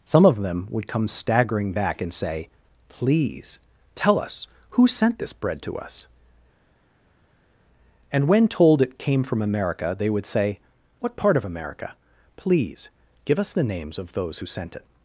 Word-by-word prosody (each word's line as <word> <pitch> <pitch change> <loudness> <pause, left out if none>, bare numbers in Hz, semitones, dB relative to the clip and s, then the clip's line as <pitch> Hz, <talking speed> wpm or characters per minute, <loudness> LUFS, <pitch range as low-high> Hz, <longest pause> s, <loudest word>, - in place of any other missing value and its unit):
Some 160 +5 +6
of 145 - +6
them 90 -1 -5
would 110 -3 -6
come 110 -2 -2
staggering 110 -2 +2
back 100 0 -3
and 90 -1 -4
say: 80 -1 +1 0.4
"Please 135 +1 -2 0.3
tell 205 +1 +3
us - - -5 0.2
who 245 0 +6
sent 235 -2 +5
this - - -4
bread - - -6
to - - -7
us?" - - +1 2.0
And 140 0 +1
when 215 +5 +6
told 160 -7 +5
it 130 0 0
came 135 -2 0
from 125 -4 -3
America, 100 -4 -3
they 105 +1 -2
would 105 -1 -2
say: 100 -2 +2 0.4
"What 240 0 -6
part 205 -5 +3
of 120 - -3
America? 85 -4 -10 0.4
Please 175 - -1 0.4
give 145 - +1
us 205 - +3
the 175 -7 0
names 85 -6 -6
of 90 -2 -12
those - - -4
who - - -4
sent - - -3
it." - - -17
115 Hz, 165 wpm, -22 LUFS, 100-165 Hz, 2.0 s, Some